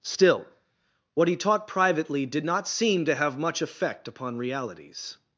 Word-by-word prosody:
Still, - - +4 0.7
what 165 +2 +4
he 175 - +3
taught 215 +3 +1
privately 160 -8 +1
did 150 +3 -4
not 175 +5 -1
seem 200 -8 +2
to 160 -1 +3
have 145 -2 0
much 165 +2 -2
effect 155 - -4
upon 125 -2 -8
realities. 125 0 -7
160 Hz, 155 wpm, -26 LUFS, 140-180 Hz, 0.7 s, Still